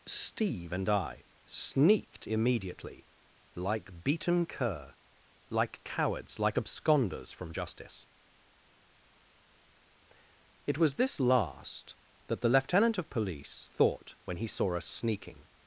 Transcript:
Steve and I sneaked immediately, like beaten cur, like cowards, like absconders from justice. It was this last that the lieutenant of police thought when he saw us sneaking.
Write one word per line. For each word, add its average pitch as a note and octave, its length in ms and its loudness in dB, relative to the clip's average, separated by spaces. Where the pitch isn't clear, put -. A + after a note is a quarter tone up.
Steve F#2 680 -2
and F#2+ 160 0
I D#2+ 340 0
sneaked - 800 2
immediately, G#2 760 0
like F2+ 480 -4
beaten E3+ 420 2
cur, D#2+ 480 -4
like A2 340 0
cowards, A2 560 -2
like G#2+ 160 2
absconders G#2+ 800 0
from E2 200 -8
justice. - 540 -8
It C#3+ 120 -2
was D3+ 160 2
this C4 240 0
last A2 760 0
that A#2 140 -2
the A#2 80 4
lieutenant F#3+ 480 4
of F3 120 -6
police F2+ 600 -4
thought - 520 0
when F2+ 120 -4
he G#2 100 -4
saw F#2+ 300 -2
us F2 100 -4
sneaking. - 600 -6